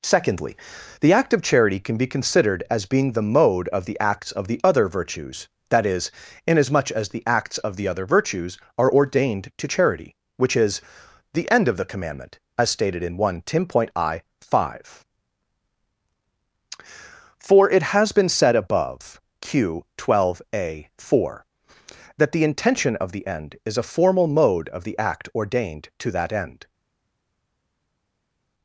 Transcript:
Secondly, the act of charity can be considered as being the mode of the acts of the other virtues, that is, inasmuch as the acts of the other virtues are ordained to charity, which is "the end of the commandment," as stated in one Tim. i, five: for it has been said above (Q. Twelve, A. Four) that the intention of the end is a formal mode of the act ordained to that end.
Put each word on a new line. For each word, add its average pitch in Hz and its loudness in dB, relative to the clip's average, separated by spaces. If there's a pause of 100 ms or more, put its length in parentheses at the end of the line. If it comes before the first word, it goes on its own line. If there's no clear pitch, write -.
Secondly, 98 0 (440)
the 147 6
act 233 4
of 202 0
charity 110 4
can 113 -4
be 127 0
considered 120 0
as 107 -2
being 135 0
the 110 -2
mode 107 4
of 95 -4
the 104 -8
acts 104 -2
of 98 -6
the 117 -4
other 139 4
virtues, 85 -8 (180)
that 113 2
is, 90 -2 (380)
inasmuch 147 2
as 110 -4
the - -8
acts 117 -2
of 101 -6
the 98 -6
other 92 -4
virtues 95 -2 (200)
are 127 2
ordained 135 0
to 151 -8
charity, 139 -2 (220)
which 127 0
is 107 2 (540)
"the - -2
end 175 4
of 110 0
the 95 -6
commandment," 78 -10 (200)
as 120 2
stated 92 -2
in 87 -6
one 92 -2
Tim. 175 -2 (280)
i, 82 -2 (180)
five: - -4 (2250)
for 196 6
it 185 4
has 208 0
been 190 2
said 123 4
above 82 -2 (200)
(Q. 90 -2 (100)
Twelve, 95 2 (120)
A. 80 -6
Four) - -2 (720)
that 151 2
the 160 2
intention 151 0
of 95 -6
the 98 -8
end 78 -10
is 110 -4
a 117 -4
formal 185 4
mode 127 2
of 90 -10
the 104 -8
act 101 -4
ordained 101 -4 (120)
to 113 -4
that 87 -4
end. 82 -8 (2000)